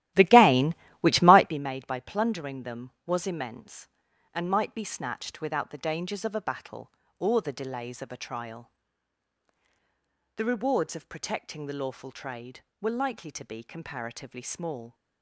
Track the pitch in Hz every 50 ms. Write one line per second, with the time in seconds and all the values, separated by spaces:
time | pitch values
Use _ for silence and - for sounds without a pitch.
0 | _ _ _ - 196 - 240 240 220 156 127 127 135 160 165 _ - - - _
1 | - 165 - - 175 175 190 196 - - 160 143 143 139 131 135 127 - 131 127
2 | _ - - 202 226 233 - 175 147 139 135 131 117 123 117 117 123 131 _ _
3 | _ - 175 180 - 196 175 160 131 117 - - - - - - - _ _ _
4 | _ _ _ _ _ _ _ 170 175 180 196 208 214 - _ 226 208 - - -
5 | 147 123 117 - - - - - 156 151 151 147 - - - 135 - 160 156 165
6 | 175 175 202 190 - 220 196 214 - - 127 - - - - 117 110 _ _ _
7 | _ _ _ _ - 202 240 226 175 147 127 - 135 131 131 123 120 120 123 -
8 | 131 120 127 - - - 135 120 117 113 113 117 123 _ _ _ _ _ _ _
9 | _ _ _ _ _ _ _ _ _ _ _ _ _ _ _ _ _ _ _ _
10 | _ _ _ _ _ _ _ - 220 226 247 202 214 269 269 196 156 - - 160
11 | - _ - 147 - - 208 - _ - - 151 147 143 143 143 139 135 127 -
12 | - 135 127 - - 135 123 120 120 123 135 - _ _ _ _ 196 220 233 240
13 | 269 269 226 - - 160 - - 131 - 113 113 117 - - 165 160 - 143 131
14 | 117 117 113 - 139 127 - 123 120 - - - 175 165 147 120 113 120 _ _
15 | _ _ _ _